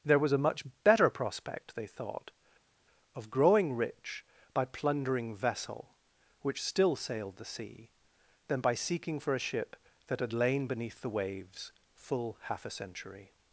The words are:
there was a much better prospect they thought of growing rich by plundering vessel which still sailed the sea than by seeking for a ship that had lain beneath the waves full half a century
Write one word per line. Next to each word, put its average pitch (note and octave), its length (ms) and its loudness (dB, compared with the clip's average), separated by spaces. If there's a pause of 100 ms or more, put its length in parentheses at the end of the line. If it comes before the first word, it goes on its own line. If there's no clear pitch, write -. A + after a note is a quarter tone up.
there D3 160 6
was C#3+ 120 4
a C#3 60 6
much C#3+ 260 0 (200)
better G#3 260 8
prospect - 640 -6
they A2 100 -6
thought - 460 -8 (840)
of A2 160 -12
growing D#3 440 4
rich - 500 -4 (280)
by C3 120 0
plundering C3 720 -2
vessel A2+ 560 -4 (520)
which C#3 200 -2
still F#3 320 4
sailed G#2 420 -6
the A#2 80 -12
sea A2 440 -12 (580)
than C3+ 140 0
by A#2+ 140 4
seeking E3 440 -4
for C#3 160 0
a B2+ 40 -2
ship - 380 -4 (300)
that B2 120 -2
had A#2 140 -4
lain B2+ 340 2
beneath A#2 340 -6
the B2+ 80 -4
waves F#2+ 640 -4 (220)
full A#2+ 480 -6
half - 220 -6
a A2 60 -8
century G2 600 -12 (220)